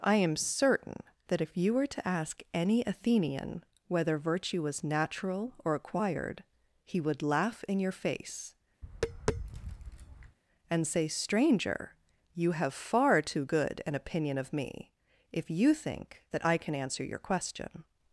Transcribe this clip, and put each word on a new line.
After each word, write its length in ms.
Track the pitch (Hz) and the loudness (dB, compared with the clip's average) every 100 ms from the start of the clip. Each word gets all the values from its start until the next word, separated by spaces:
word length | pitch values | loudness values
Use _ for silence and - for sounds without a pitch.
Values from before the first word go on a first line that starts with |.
I 140 | 196 | 4
am 200 | 208 175 | 4 4
certain 600 | 156 - - 277 226 - - - _ - | 2 -2 2 4 4 0 -14 -14 _ -4
that 140 | 175 | -2
if 140 | 160 | 0
you 180 | 180 185 | 2 2
were 140 | 240 285 | 2 0
to 200 | - 190 | -2 -2
ask 340 | 180 156 - - | -2 -4 -8 -6
any 300 | 175 175 226 | -2 2 2
Athenian 760 | - - 233 233 151 139 - 175 _ _ _ | 0 -2 2 4 2 -2 -6 -10 _ _ _
whether 300 | 175 160 151 | 0 2 0
virtue 440 | 160 180 - 185 | 0 -2 -2 -2
was 220 | 151 143 | -2 -2
natural 720 | 147 151 160 - 190 185 240 - | 0 0 0 -2 -4 -4 -6 -4
or 100 | 165 | -2
acquired, 680 | 151 - 180 208 147 - - - _ _ _ | -2 -2 -2 0 -2 -4 -8 -16 _ _ _
he 160 | - 185 | -4 -2
would 200 | 151 143 | 0 0
laugh 420 | 147 147 208 - - | 2 2 2 -4 -4
in 120 | 196 | 0
your 120 | 190 | 0
face, 640 | 185 175 - - - - _ _ _ - - - - - - - - - - - - - - - _ _ _ _ | -2 -4 -4 -8 -12 -14 _ _ _ -18 -4 -4 -2 -4 -2 -8 -10 -10 -12 -14 -16 -18 -18 -20 _ _ _ _
and 180 | 170 156 | 0 2
say: 220 | 175 156 | 0 0
'Stranger, 880 | - - 208 311 202 - - - _ _ _ _ | -2 0 4 6 4 2 -4 -6 _ _ _ _
you 180 | 170 170 | 0 0
have 220 | 160 143 | 2 -2
far 460 | - - 233 277 175 | -4 0 4 6 6
too 240 | - 160 | 4 -2
good 380 | 135 156 139 - - | 0 2 2 -2 -4
an 80 | |
opinion 420 | 139 - 170 147 135 | -4 -2 -2 0 -2
of 160 | 131 | -2
me, 380 | 147 - - - _ _ _ _ | -4 -4 -10 -16 _ _ _ _
if 180 | 165 - | -6 -4
you 240 | 165 262 | 2 4
think 520 | 302 - - - - _ | 4 -2 -6 -10 -18 _
that 140 | 156 | -2
I 140 | 165 170 | 2 0
can 160 | - | 0
answer 300 | 143 135 - | -4 -4 -6
your 140 | 135 - | -6 -8
question. 680 | - 147 - - - - - _ _ | -2 -2 -2 -10 -12 -14 -20 _ _